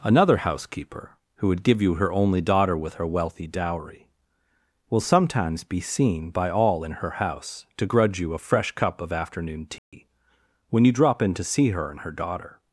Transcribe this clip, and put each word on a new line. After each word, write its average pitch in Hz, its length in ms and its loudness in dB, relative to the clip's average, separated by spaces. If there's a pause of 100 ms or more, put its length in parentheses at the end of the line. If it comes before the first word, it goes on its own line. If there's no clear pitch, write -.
Another 139 340 4
housekeeper, - 720 -8 (240)
who - 120 -2
would 92 140 2
give 113 180 4
you 92 160 2
her 87 160 0
only 95 300 2
daughter 95 340 2
with 78 200 -6
her 85 100 -6
wealthy 82 400 -4
dowry, 85 640 -8 (800)
will 110 120 2
sometimes 110 640 0
be 90 160 -6
seen 85 520 -2
by 90 180 -2
all 92 340 0
in 80 100 -8
her - 180 -6
house - 560 -8 (100)
to 113 80 -2
grudge 110 340 2
you 82 160 -4
a 80 60 -6
fresh - 320 0
cup - 300 -4
of 85 100 -8
afternoon 82 580 -6
tea - 380 -20 (600)
when 113 160 6
you 123 80 8
drop 135 280 4
in 98 120 2
to 90 100 -6
see 131 280 2
her 78 200 -4
and 76 100 -16
her 85 120 -10
daughter. - 480 -10 (120)